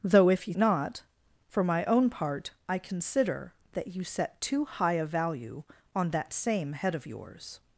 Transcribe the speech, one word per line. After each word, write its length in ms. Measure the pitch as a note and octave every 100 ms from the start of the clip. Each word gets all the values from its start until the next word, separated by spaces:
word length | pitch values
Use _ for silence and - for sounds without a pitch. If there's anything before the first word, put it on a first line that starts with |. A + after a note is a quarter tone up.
Though 260 | F#3+ G3 F3+
if 180 | F#3 -
you 60 | E3+
not, 460 | G#3+ E3 C#3+ - _ _ _ _ _
for 160 | -
my 220 | F3+ E3+
own 240 | - A#3 B3+
part 420 | - D3+ C#3+ - _ -
I 120 | F#3
consider 760 | - F3+ - C4+ G#3+ C3+ C#3 _ _
that 220 | - -
you 80 | F3+
set 380 | F3+ - E3+ _
too 240 | - C#4
high 280 | D4 - A#3
a 120 | E3+
value 580 | D#3 E3 E3 C#3+ A2+ C3 - - _
on 160 | F#3+ F3
that 220 | D#3+ -
same 400 | - A#3+ G#3+ F3+
head 220 | D3 F#3+
of 120 | E3 B2+
yours." 540 | G#2+ G2 - - - _